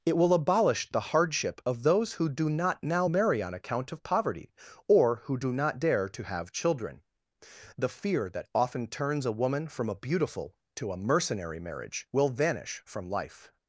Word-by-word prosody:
It 165 Hz, 0 st, +3 dB
will 175 Hz, +1 st, +6 dB
abolish 180 Hz, +6 st, +4 dB
the -, -, +1 dB
hardship 160 Hz, -1 st, +1 dB
of 125 Hz, -1 st, -2 dB
those 210 Hz, +8 st, +4 dB
who 165 Hz, -, 0 dB
do 155 Hz, +1 st, -1 dB
not 170 Hz, +4 st, 0 dB
now 175 Hz, +4 st, +2 dB
marry 190 Hz, +5 st, +3 dB
on 90 Hz, 0 st, -7 dB
account 120 Hz, +7 st, -5 dB
of 165 Hz, -1 st, -10 dB
poverty, -, -, -1 dB, 0.4 s
or 120 Hz, 0 st, +7 dB
who 135 Hz, -2 st, -2 dB
do 130 Hz, 0 st, -2 dB
not 140 Hz, 0 st, 0 dB
dare 125 Hz, -11 st, +2 dB
to 110 Hz, +5 st, -10 dB
have 90 Hz, -3 st, -7 dB
children. 165 Hz, -9 st, -2 dB, 0.7 s
The -, -, 0 dB
fear -, -, -2 dB
that -, -, -8 dB
often 125 Hz, -1 st, 0 dB
turns 145 Hz, +4 st, -2 dB
a 115 Hz, -, 0 dB
woman 135 Hz, +7 st, -1 dB
from 120 Hz, -5 st, -4 dB
a 100 Hz, -, -3 dB
beautiful 150 Hz, -, -3 dB, 0.2 s
to -, -, -5 dB
a -, -, -7 dB
mercenary 95 Hz, -, 0 dB
marriage 85 Hz, 0 st, -8 dB
will 140 Hz, +2 st, +4 dB
vanish 125 Hz, -, -1 dB
from 90 Hz, -, -10 dB
life. 100 Hz, -, -6 dB
140 Hz, 185 wpm, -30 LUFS, 115-165 Hz, 0.7 s, or